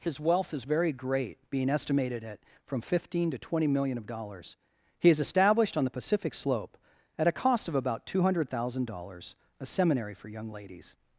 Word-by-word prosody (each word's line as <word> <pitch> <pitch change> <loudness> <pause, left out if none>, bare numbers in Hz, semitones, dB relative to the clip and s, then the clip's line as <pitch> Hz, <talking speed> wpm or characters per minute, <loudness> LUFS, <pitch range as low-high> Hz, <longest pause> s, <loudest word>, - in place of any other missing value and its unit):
His 165 -5 -4
wealth 170 +4 +2
is 150 -5 -5
very 155 +4 +2
great, 130 -2 -3
being 135 -1 0
estimated 135 -5 0
at 110 -2 -11 0.3
from 135 -3 -4
fifteen 175 +3 -1
to 135 - -4
twenty 160 +4 -1
million 140 -3 +1
of 105 - -14
dollars. 105 -6 -10 0.4
He 175 - +8
has 160 -3 +6
established 200 +7 +4
on - - +3
the 130 - +1
Pacific 160 - -2
slope, 130 -6 -2 0.4
at 160 - +2
a 170 - +5
cost 250 +2 +2
of 165 - -4
about 125 -4 -1
two 190 - 0
hundred 180 -6 +2
thousand 125 +1 -2
dollars, 90 -4 -10 0.2
a - - -8
seminary 135 - +1
for 100 +1 -15
young 110 +1 -9
ladies. 100 -4 -13
135 Hz, 195 wpm, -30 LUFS, 115-170 Hz, 0.4 s, He